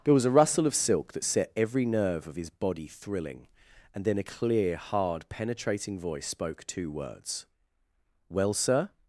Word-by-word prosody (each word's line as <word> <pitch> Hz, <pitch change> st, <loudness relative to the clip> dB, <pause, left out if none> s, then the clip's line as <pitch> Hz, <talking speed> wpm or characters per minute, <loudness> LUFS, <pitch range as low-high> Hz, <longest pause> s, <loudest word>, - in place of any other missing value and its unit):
There 145 Hz, -1 st, +7 dB
was 130 Hz, -2 st, +5 dB
a 125 Hz, -, +4 dB
rustle 150 Hz, +3 st, +7 dB
of 145 Hz, -, +2 dB
silk -, -, +3 dB
that -, -, -4 dB
set -, -, +2 dB
every 115 Hz, +4 st, +2 dB
nerve 100 Hz, -9 st, 0 dB
of 80 Hz, -, -13 dB
his 85 Hz, -1 st, -7 dB
body 90 Hz, -1 st, -4 dB
thrilling, 75 Hz, -13 st, -8 dB, 0.5 s
and 100 Hz, 0 st, -8 dB
then 105 Hz, -2 st, +3 dB
a 100 Hz, -, -2 dB
clear 110 Hz, -8 st, 0 dB
hard 85 Hz, 0 st, -2 dB
penetrating 105 Hz, -4 st, -4 dB
voice 85 Hz, -5 st, -6 dB
spoke -, -, -5 dB
two 85 Hz, -4 st, -5 dB
words. 70 Hz, -3 st, -7 dB, 0.8 s
"Well, 95 Hz, +3 st, +1 dB
sir?" 140 Hz, -, +3 dB
100 Hz, 170 wpm, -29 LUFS, 85-120 Hz, 0.8 s, There